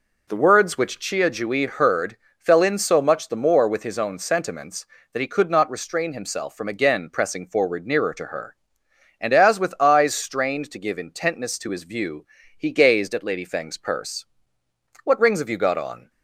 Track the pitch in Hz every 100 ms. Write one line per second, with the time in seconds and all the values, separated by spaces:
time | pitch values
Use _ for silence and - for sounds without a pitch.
0 | _ _ _ 104 160 202 185 - 120 -
1 | - 196 175 113 113 135 139 - 139 87
2 | 92 - _ _ - 165 190 202 - 160
3 | 139 156 - 113 143 165 110 107 120 104
4 | 107 92 - 170 165 80 73 - - _
5 | _ 120 131 - 175 165 151 123 - 165
6 | 165 127 98 87 73 - 104 104 135 113
7 | 80 - 101 92 90 110 92 87 92 147
8 | 98 - 80 69 57 _ _ _ _ _
9 | _ _ 117 139 202 202 180 - 143 147
10 | 147 - - 135 131 139 143 101 104 90
11 | 82 - 170 160 123 - 110 92 85 113
12 | 92 76 _ _ - - 156 139 135 110
13 | 98 120 104 92 90 90 80 - - 73
14 | - - - _ _ _ _ _ _ _
15 | - 262 226 196 120 104 95 85 69 60
16 | _ _